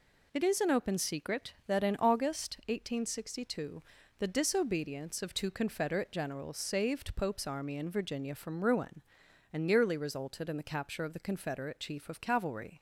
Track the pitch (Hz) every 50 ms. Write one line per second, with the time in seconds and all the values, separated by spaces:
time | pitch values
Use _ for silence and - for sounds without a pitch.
0 | _ _ _ _ _ _ - 285 330 370 392 - 427 349 277 247 - - 196 185
1 | - - 175 151 _ - 214 262 _ - - - _ - 196 196 202 202 202 -
2 | - 233 233 226 269 294 320 - - - - - - - 233 - - - 240 233
3 | 233 220 - 233 220 - - - 240 - - - 151 139 165 160 - - - -
4 | - _ _ _ 202 190 185 262 302 - - 392 349 240 196 160 151 143 139 139
5 | 151 165 - - 202 180 - - - 190 - - 226 214 - - 160 147 156 190
6 | 220 - - 180 147 139 139 139 151 156 151 - - - - 196 208 240 277 277
7 | - - - - 202 190 208 - - 147 139 139 139 143 143 143 151 175 175 208
8 | 185 - 151 139 135 135 147 - - 165 160 165 190 233 247 202 139 - - 151
9 | _ _ - - - - - - _ _ - 156 160 165 202 233 240 196 165 151
10 | 147 147 - 139 135 135 - - 165 170 156 147 151 - 156 147 143 - - -
11 | 160 156 160 170 - - 196 - - 156 135 - 131 151 - _ - - 151 147
12 | - - 160 - - - 240 240 190 156 120 107 113 - - -